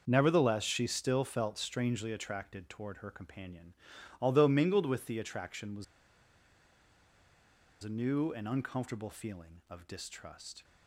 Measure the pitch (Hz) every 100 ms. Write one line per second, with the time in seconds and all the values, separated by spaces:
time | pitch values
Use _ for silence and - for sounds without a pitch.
0 | - 131 147 170 123 107 - - 120 -
1 | - 131 131 123 107 - - - 123 117
2 | 113 107 - 101 - 98 87 - 104 95
3 | 101 - 92 - 92 87 85 - - -
4 | - - 127 131 147 139 170 202 151 127
5 | - 110 104 107 90 - 104 104 98 _
6 | _ _ _ _ _ _ _ _ _ _
7 | _ _ _ _ _ _ _ _ 107 110
8 | 123 143 160 113 104 131 - 131 120 110
9 | 107 - 113 92 82 85 _ 85 85 95
10 | - - 82 76 - - - _